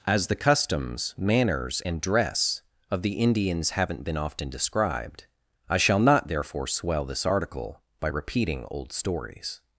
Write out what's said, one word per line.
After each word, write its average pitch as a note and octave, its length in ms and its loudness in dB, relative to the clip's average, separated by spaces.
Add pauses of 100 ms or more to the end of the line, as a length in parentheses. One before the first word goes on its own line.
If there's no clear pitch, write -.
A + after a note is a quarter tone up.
As G2+ 200 2
the G#2 80 2
customs, C#2 800 0
manners, F#2 640 2
and E2 180 -4
dress, - 640 0 (280)
of F#2 120 0
the G2+ 120 0
Indians G2 560 2
haven't F2 340 -2
been D#2+ 120 -2
often D2+ 340 -4
described, C2 760 -2 (420)
I F#2 100 2
shall G2 200 4
not C3 300 6
therefore D2 380 -2
swell D#2 380 -2
this C2+ 220 -4
article C#2 540 -2 (180)
by D#2 100 -2
repeating D2 640 -2
old C2+ 220 -8
stories. - 680 -6 (180)